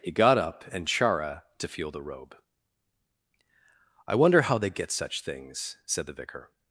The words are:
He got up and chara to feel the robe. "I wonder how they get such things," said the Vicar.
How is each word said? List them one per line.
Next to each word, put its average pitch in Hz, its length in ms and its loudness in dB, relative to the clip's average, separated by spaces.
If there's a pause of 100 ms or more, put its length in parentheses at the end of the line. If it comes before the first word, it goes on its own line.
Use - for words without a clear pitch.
He - 60 -6
got 110 300 6
up 82 320 -4
and 87 160 -4
chara 78 560 0 (140)
to - 100 -6
feel 76 220 -6
the 73 100 -12
robe. 67 340 -12 (1700)
"I - 60 -2
wonder 165 260 6
how 127 160 2
they 104 140 0
get 87 200 -6
such - 300 -6
things," 67 560 -10 (100)
said 80 200 -4
the - 80 -12
Vicar. 67 380 -14 (200)